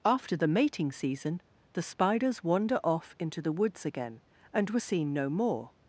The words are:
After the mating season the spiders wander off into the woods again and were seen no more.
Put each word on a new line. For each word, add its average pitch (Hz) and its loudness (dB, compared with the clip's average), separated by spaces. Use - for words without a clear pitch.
After 233 2
the 160 2
mating 175 2
season 143 -4
the 170 -4
spiders 220 0
wander 208 2
off 160 -2
into 160 -4
the 156 -2
woods 190 -2
again 120 -6
and 208 0
were 233 0
seen 160 0
no 139 0
more. 156 -2